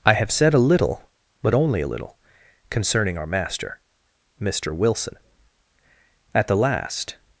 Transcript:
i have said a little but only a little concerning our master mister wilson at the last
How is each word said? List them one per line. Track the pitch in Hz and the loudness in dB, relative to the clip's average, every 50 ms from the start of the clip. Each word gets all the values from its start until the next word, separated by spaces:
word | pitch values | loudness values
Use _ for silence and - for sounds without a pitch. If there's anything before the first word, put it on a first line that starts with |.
| _ | _
i | 110 107 | 2 2
have | - 110 - | 2 0 -2
said | - - 151 156 151 | 0 2 4 4 6
a | 135 120 139 | 4 4 4
little | 175 175 - 64 - - - _ _ _ _ _ _ _ - | 4 2 2 0 -2 -6 -10 _ _ _ _ _ _ _ 0
but | 117 107 | 2 2
only | 127 160 156 120 85 | 4 2 2 0 0
a | 71 | -2
little | 69 58 - - - _ _ _ _ _ _ _ _ _ _ _ _ | -2 -4 -8 -10 -12 _ _ _ _ _ _ _ _ _ _ _ _
concerning | - 117 101 - - 113 104 95 85 85 | -4 -2 -2 0 0 0 0 0 -2 -4
our | 76 | -6
master | 78 90 95 87 - - - - - - _ _ _ _ _ _ _ _ _ _ _ _ _ | -2 -2 -2 -2 -4 -6 -8 -8 -10 -10 _ _ _ _ _ _ _ _ _ _ _ _ _
mister | 101 98 - - - - 78 | -4 -4 -4 -4 -6 -6 -2
wilson | 82 101 117 107 - - - - - _ _ _ _ _ _ _ _ _ _ _ _ _ _ _ _ _ _ _ _ _ _ - | 0 0 0 0 0 -6 -10 -12 -16 _ _ _ _ _ _ _ _ _ _ _ _ _ _ _ _ _ _ _ _ _ _ -2
at | 113 107 | -2 0
the | - 101 | 2 2
last | 98 120 139 - - - - - - - - - _ _ _ _ _ | 2 2 0 0 -4 -6 -8 -10 -10 -10 -12 -14 _ _ _ _ _